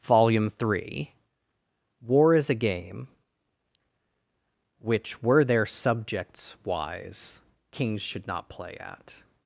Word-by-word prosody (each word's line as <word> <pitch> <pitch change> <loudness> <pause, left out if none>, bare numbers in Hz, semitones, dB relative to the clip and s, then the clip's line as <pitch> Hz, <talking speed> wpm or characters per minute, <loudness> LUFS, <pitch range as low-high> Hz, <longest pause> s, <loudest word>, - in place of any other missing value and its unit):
VOLUME 110 -1 +5
three 105 0 -4 0.9
War 140 +7 +6
is 155 -3 +4
a 140 - +3
game, 100 +1 -4 1.7
which, 110 -2 -3
were 130 +6 +6
their 115 -5 +2
subjects 115 -3 -2
wise, - - -5 0.3
Kings 105 -2 -4
should 100 - -6
not - - -7
play - - -13
at. - - -16
115 Hz, 100 wpm, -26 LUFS, 105-130 Hz, 1.7 s, War